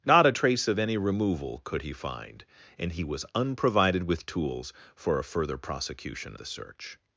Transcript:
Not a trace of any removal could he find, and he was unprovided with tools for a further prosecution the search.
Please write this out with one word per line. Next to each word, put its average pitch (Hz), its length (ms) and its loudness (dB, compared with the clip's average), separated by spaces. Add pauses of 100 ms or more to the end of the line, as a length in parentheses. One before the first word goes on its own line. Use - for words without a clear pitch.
Not 160 220 8
a 139 60 8
trace 123 400 2
of 104 100 2
any 110 180 0
removal 95 680 0
could - 160 -4
he 73 100 -10
find, 57 540 -10 (320)
and 85 160 -4
he 82 100 -4
was 73 220 -6 (100)
unprovided 104 680 2
with 85 220 -2
tools 65 480 -4 (220)
for 78 240 0
a 65 60 -4
further 73 320 -4
prosecution 69 800 -10
the - 80 -16
search. - 540 -14 (180)